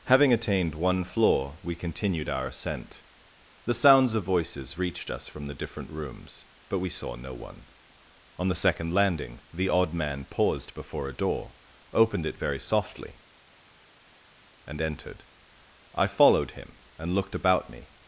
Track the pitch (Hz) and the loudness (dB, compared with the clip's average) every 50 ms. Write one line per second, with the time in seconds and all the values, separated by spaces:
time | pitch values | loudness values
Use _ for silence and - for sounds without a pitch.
0 | - - 127 131 143 135 123 110 - - 98 95 87 82 73 78 85 92 92 92 | 4 4 6 6 8 6 6 4 4 0 2 2 2 0 0 2 2 2 2 2
1 | 90 - - 113 113 101 80 69 67 69 71 - - 85 85 - - 85 80 - | 0 -2 2 4 4 6 4 4 0 -4 -8 -8 -6 -6 -4 -2 -4 -4 -4 -2
2 | - 101 90 80 73 76 69 65 65 67 - - - 90 76 64 - - - - | -2 0 0 0 -2 -2 -2 -4 -4 -4 -4 -4 -2 -2 -4 -6 -8 -12 -16 -20
3 | - - - - - - - - - - - - - 123 120 - - 143 135 135 | -20 -20 -20 -20 -20 -20 -20 -20 -20 -20 -20 -10 -4 0 2 6 8 8 8 8
4 | 131 120 110 110 87 92 92 87 82 - - 69 67 - - 87 92 87 - - | 6 4 2 -2 0 2 2 2 2 0 -4 -6 -8 -8 -4 -2 -2 -2 -2 -6
5 | - - 62 60 - - - 73 73 71 69 - 76 73 - 78 71 - 76 78 | -8 -6 -6 -6 -8 -10 -8 -8 -8 -6 -6 -6 -8 -8 -8 -10 -10 -8 -6 -6
6 | 76 67 57 50 50 - - - - - - - - - 101 90 92 90 - - | -6 -6 -8 -12 -14 -14 -14 -14 -14 -18 -20 -20 -8 -4 -2 -2 0 -2 -2 -2
7 | - 65 60 58 62 65 64 58 55 50 50 - - - - - - - - - | -4 -6 -6 -6 -8 -8 -8 -8 -10 -12 -12 -16 -18 -20 -20 -20 -20 -20 -20 -20
8 | - - - - - - - - 90 95 87 - - 92 82 - 82 82 87 98 | -20 -20 -20 -20 -20 -20 -6 -2 0 0 2 4 4 2 2 2 -4 0 2 2
9 | 101 98 87 76 67 58 58 60 - - - 82 95 95 73 92 92 80 82 85 | 2 2 2 -2 -4 -8 -10 -16 -16 -12 -4 -2 0 2 4 2 2 2 0 -2
10 | 78 73 69 69 69 - - - 107 95 80 69 - - - 78 71 - - 76 | -2 -2 -4 -6 -8 -8 0 0 2 2 2 -2 -6 -10 -12 -12 -12 -6 -6 -6
11 | 69 69 67 - 95 95 78 64 50 - - - - - - - - - - 107 | -4 -6 -4 -2 -2 0 0 -2 -6 -10 -16 -20 -20 -20 -20 -20 -20 -2 4 4
12 | 113 107 - 92 78 78 - - 78 73 71 69 - - 110 107 101 - - - | 4 4 2 -2 -2 -4 -4 -2 -2 -2 0 0 0 2 2 0 0 -2 -12 -12
13 | - - - - - - - - - - - - - - - - - - - - | -14 -14 -14 -18 -20 -20 -20 -20 -20 -20 -20 -20 -20 -20 -20 -20 -20 -20 -20 -20
14 | - - - - - - - - - - - - - - 76 73 80 78 76 - | -20 -20 -20 -20 -20 -20 -20 -20 -20 -20 -20 -20 -12 -10 -4 -2 -2 -2 -4 -6
15 | - - 50 - - - - - - - - - - - - - - - - - | -8 -12 -12 -12 -18 -20 -20 -20 -20 -20 -20 -20 -20 -20 -20 -20 -20 -10 -2 -2
16 | 95 101 - - 147 135 104 80 73 65 - - - - - - - - - - | -2 0 4 4 6 6 6 4 0 -2 -8 -14 -16 -16 -18 -20 -20 -20 -12 -8
17 | 82 85 90 98 95 - - 82 - 92 92 82 - - - 58 - - - - | -4 0 0 0 -2 -2 -6 0 2 2 2 2 0 -6 -14 -16 -16 -20 -20 -20
18 | - | -20